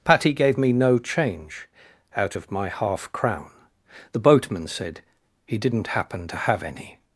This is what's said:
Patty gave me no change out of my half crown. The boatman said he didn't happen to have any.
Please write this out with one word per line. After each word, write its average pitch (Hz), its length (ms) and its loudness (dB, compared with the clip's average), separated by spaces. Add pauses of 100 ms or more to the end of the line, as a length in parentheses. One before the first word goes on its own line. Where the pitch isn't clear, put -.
Patty 156 300 4
gave 139 240 2
me 131 160 2
no 127 240 4
change 117 680 -4 (480)
out 101 200 -2
of - 180 -10
my 98 180 -4
half 98 420 -4
crown. 87 400 -4 (600)
The - 60 -4
boatman 107 480 4
said 85 340 -10 (460)
he 113 100 -4
didn't 113 320 0
happen 90 380 -4
to - 100 -10
have 101 260 0
any. - 360 -14 (160)